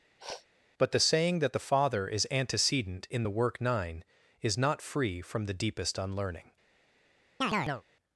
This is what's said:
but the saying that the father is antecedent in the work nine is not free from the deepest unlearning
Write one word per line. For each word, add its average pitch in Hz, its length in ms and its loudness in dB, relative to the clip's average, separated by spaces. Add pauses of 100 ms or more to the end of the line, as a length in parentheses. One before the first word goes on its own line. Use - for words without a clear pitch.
(760)
but 131 140 4
the 127 80 4
saying 170 380 4
that 143 160 2
the - 80 0
father 127 480 2
is 107 220 0
antecedent 123 760 0
in 120 160 -2
the 104 80 0
work 113 300 0
nine 95 440 -2 (360)
is 104 160 0
not 139 240 0
free 101 400 -2
from 107 240 -4
the 98 80 -4
deepest 95 460 -2
unlearning 95 520 -6 (1700)